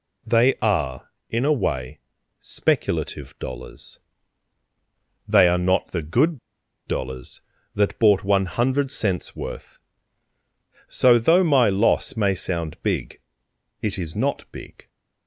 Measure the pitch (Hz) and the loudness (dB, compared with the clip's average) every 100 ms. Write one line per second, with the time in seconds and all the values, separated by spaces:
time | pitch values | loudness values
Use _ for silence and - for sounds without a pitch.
0 | _ _ - 113 127 - 113 87 67 65 | _ _ 0 2 2 2 0 2 -2 -8
1 | _ _ _ 113 135 139 90 65 64 - | _ _ _ -2 0 2 0 -2 -8 -14
2 | _ _ _ _ - - - 147 - 82 | _ _ _ _ -8 -2 0 0 0 -2
3 | 73 - 69 - 69 62 62 60 - - | -2 -8 -12 -8 -8 -6 -10 -14 -16 -18
4 | _ _ _ _ _ _ _ _ _ _ | _ _ _ _ _ _ _ _ _ _
5 | _ _ - 101 90 90 90 92 - 90 | _ _ 0 4 4 4 2 0 0 -6
6 | 76 110 165 156 _ _ _ _ - 76 | -2 2 2 0 _ _ _ _ -6 -4
7 | 65 64 62 - _ _ _ 101 101 - | -4 -8 -10 -16 _ _ _ -2 -2 4
8 | 110 98 98 98 92 - 127 131 135 - | 4 4 2 0 0 0 0 0 -2 -2
9 | 107 90 - 80 67 60 - - _ _ | -2 -2 -6 -8 -6 -8 -14 -20 _ _
10 | _ _ _ _ _ _ _ _ _ - | _ _ _ _ _ _ _ _ _ 0
11 | 127 120 117 180 175 139 113 95 110 87 | 4 4 4 2 4 4 2 4 2 2
12 | - 110 101 95 - 85 80 - 107 82 | -2 -2 0 0 -2 -2 -4 -4 -2 -2
13 | 60 - _ _ _ _ _ _ 110 95 | -4 -20 _ _ _ _ _ _ -4 -4
14 | 82 87 135 - - 67 50 - _ _ | -4 -2 -2 -2 -12 -12 -14 -18 _ _
15 | _ _ | _ _